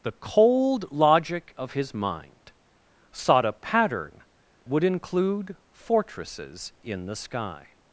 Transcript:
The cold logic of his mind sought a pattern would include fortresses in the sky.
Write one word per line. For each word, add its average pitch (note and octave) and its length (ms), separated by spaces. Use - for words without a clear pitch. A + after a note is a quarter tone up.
The A2+ 80
cold B3 800
logic D#3 640
of B2+ 160
his C#3 200
mind F2+ 600
sought B2+ 340
a G#2+ 80
pattern C3+ 720
would D3+ 140
include F#3 720
fortresses - 1000
in F#2+ 220
the G2+ 100
sky. F#2 520